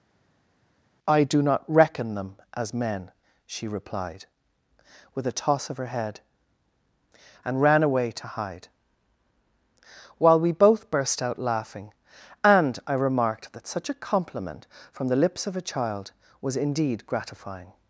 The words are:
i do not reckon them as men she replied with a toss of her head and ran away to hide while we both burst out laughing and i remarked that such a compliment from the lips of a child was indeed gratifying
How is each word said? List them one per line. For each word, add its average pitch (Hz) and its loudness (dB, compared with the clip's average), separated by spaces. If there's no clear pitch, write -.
i 151 4
do 147 2
not 143 0
reckon 151 4
them 98 -6
as 120 -6
men 104 -4
she - -10
replied 95 -8
with 127 -6
a 123 -2
toss - -2
of 131 -6
her 127 -8
head 113 -6
and 131 -2
ran 151 6
away 127 0
to - -14
hide 98 -10
while 165 8
we 170 2
both 208 4
burst 139 -2
out 123 -4
laughing 110 -6
and 175 4
i 143 -2
remarked 127 0
that - -16
such - -8
a 277 -6
compliment 107 -6
from 131 -4
the 123 2
lips 170 0
of 185 -6
a 180 -8
child 107 -6
was 135 -6
indeed 139 -2
gratifying 98 -10